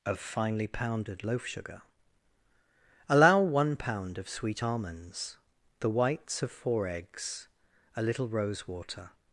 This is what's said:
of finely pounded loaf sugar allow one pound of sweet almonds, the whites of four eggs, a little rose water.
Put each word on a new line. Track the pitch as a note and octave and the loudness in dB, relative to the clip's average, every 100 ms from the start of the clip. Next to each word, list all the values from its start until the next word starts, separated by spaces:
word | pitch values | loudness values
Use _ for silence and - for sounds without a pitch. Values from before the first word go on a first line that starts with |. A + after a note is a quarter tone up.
of | - G2 | -4 -4
finely | - - A2 A2 | -4 -2 0 0
pounded | G#2+ - A#2 A2+ G#2+ F#2 | -4 -4 -2 -2 -4 -6
loaf | G#2 A#2+ | -4 -4
sugar | - - - F#2+ - _ _ _ _ _ _ _ _ _ _ _ - | -6 -10 -12 -16 -20 _ _ _ _ _ _ _ _ _ _ _ 4
allow | C#3+ D#3+ G3 | 10 10 8
one | F#3+ C#3+ D3+ | 6 4 2
pound | C#3+ B2+ G#2 F#2 F#2 | 0 -2 -4 -4 -8
of | F#2+ | -10
sweet | - A2 G#2+ | -6 -4 -2
almonds, | A#2 A#2 F#2+ E2+ F2 - - - _ _ _ _ | -2 -2 -4 -8 -12 -10 -12 -12 _ _ _ _
the | A2+ | 0
whites | A2 B2+ D#3 - - | 2 2 0 -6 -6
of | C3 | -6
four | - B2+ A2+ F#2 | -4 0 0 0
eggs, | F2 E2+ - - - - _ _ _ _ - | -4 -8 -12 -10 -10 -16 _ _ _ _ -2
a | |
little | A2+ A#2 B2 | -2 0 0
rose | A2 G#2 G2+ | 0 0 -2
water. | - F2+ - - F2+ _ _ | -8 -10 -10 -12 -14 _ _